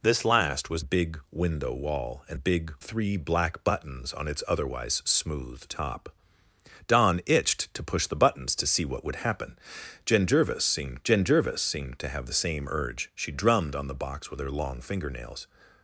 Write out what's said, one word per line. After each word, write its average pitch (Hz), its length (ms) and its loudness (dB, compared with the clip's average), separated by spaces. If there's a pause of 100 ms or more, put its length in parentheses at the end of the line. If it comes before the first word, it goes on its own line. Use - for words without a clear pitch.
This 117 220 4
last 110 440 4
was 82 140 -2
big 80 400 0 (100)
window 80 420 0
wall 67 560 -4
and 76 120 -6
big 82 440 0
three 104 400 -2
black 85 460 0
buttons 69 500 -2
on 76 140 -4
its 73 200 -4
otherwise 65 560 -2
smooth 64 640 -2
top. - 460 -6 (760)
Don 104 380 6
itched - 480 2
to - 100 -6
push - 220 0
the - 100 -4
buttons 76 400 2
to - 100 -2
see - 200 0
what - 180 -6
would - 120 -4
happen. - 420 -4 (480)
Jen 101 200 6
Jervis 131 380 4
seemed 67 400 -4
jen 101 200 6
Jervis 135 380 4
seemed 67 400 -6
to - 80 -6
have 65 180 -6
the 67 80 -8
same 73 360 -2
urge. 69 440 -4
She - 180 -8
drummed 85 440 2
on 71 120 -4
the 67 60 -6
box 69 360 -8
with 69 100 -10
her 69 120 -4
long 67 280 -4
fingernails. 69 680 -6 (360)